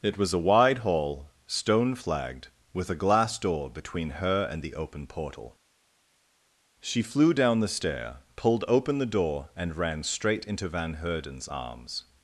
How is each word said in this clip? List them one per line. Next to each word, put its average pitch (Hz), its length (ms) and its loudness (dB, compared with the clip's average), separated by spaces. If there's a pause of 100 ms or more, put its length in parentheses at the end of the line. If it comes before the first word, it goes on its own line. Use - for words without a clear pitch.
It 101 160 0
was 95 160 2
a 90 60 2
wide 117 400 6
hall, 73 500 -2 (160)
stone 120 500 2
flagged, 65 520 -6 (260)
with 90 160 -4
a 92 60 -2
glass 107 420 4
door 78 320 -2
between 78 420 -6
her 92 380 0
and 78 140 -6
the 78 100 -10
open 76 320 -8
portal. 69 500 -10 (1200)
She - 240 -2
flew 151 300 4
down 120 260 4
the 107 80 2
stair, 62 500 -4 (180)
pulled 117 320 2
open 127 300 4
the 139 80 0
door 82 500 0
and 85 220 -4
ran 80 260 -2
straight 107 420 -2
into 104 220 -6
van 82 280 -4
Heerden's 76 520 -6
arms. 60 600 -10 (180)